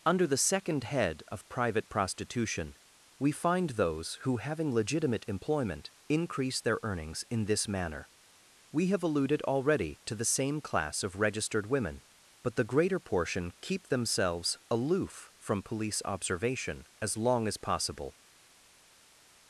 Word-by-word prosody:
Under 180 +3 +5
the 140 -5 +2
second 175 -4 +3
head 100 - 0
of - - -10
private - - 0
prostitution 85 - -2 0.4
we 140 +3 +4
find 175 +2 +1
those 80 -8 -1
who, 130 -2 +1
having 155 +3 -2
legitimate 115 - +1
employment, 105 - -2 0.2
increase 140 -5 +1
their 115 -2 +1
earnings 85 -8 -4
in 115 -3 -1
this 105 +1 +2
manner. 90 -9 -4 0.6
We 160 +6 +2
have 200 0 +2
alluded 150 -3 +2
already 135 - +2
to 115 - -4
the 115 - -3
same 140 +6 +3
class 75 - -1
of 100 -2 -5
registered 105 0 +1
women, 105 - -1 0.4
but - - -3
the - - +4
greater 170 +8 +3
portion 90 - -1
keep 190 0 -4
themselves 95 -9 +2
aloof 145 +11 0
from 110 -4 -2
police 110 -1 -2
observation 115 - -2
as - - 0
long 120 0 +3
as 100 - -1
possible. - - -2
120 Hz, 140 wpm, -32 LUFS, 100-150 Hz, 0.6 s, Under